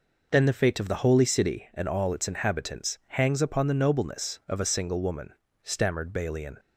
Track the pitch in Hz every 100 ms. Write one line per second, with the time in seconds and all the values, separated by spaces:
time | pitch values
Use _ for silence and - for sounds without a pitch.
0 | _ _ _ 139 135 127 131 - 98 92
1 | 127 127 127 - 90 60 - - 90 90
2 | 95 85 - 90 110 82 - 65 - -
3 | _ - 131 139 147 139 143 139 139 143
4 | 87 - - - - 95 92 - 90 90
5 | 92 78 64 _ _ _ - - 101 82
6 | 85 95 85 78 73 64 _